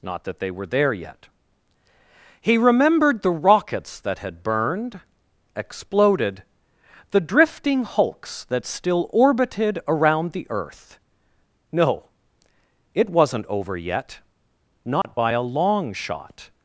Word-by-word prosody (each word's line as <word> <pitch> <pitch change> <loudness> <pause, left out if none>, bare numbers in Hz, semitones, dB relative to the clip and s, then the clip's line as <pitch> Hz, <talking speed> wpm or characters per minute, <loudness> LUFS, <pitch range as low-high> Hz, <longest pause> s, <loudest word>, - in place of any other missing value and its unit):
Not - - -9
that - - -9
they 95 - -4
were 95 +2 -9
there 135 +5 +1
yet. 85 -7 -13 1.1
He 230 +1 +3
remembered 275 +2 +5
the 185 - +2
rockets 190 +5 +2
that - - -5
had 90 -3 -11
burned... 180 - -2 0.6
exploded... 195 - 0 0.7
the 200 - +4
drifting 280 - +3
hulks 210 - -3
that 125 -2 -3
still 175 -1 -2
orbited 230 -6 +2
around 155 +2 +2
the 185 - -8
earth. - - -9 0.7
No, - - +1 0.9
it - - +1
wasn't 145 -10 +2
over 100 -2 -5
yet. 90 +1 -6 0.6
Not - - -3
by 115 -1 +1
a 120 +1 0
long 165 - 0
shot. - - -9
170 Hz, 120 wpm, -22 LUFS, -, 1.1 s, remembered